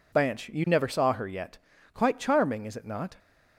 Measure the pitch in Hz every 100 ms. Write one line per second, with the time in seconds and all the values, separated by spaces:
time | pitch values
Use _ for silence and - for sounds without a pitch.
0 | _ 147 139 107 - 151 170 165 131 -
1 | 131 107 98 95 87 - _ _ _ -
2 | 247 262 - 294 175 110 107 107 104 104
3 | 180 - _ _ _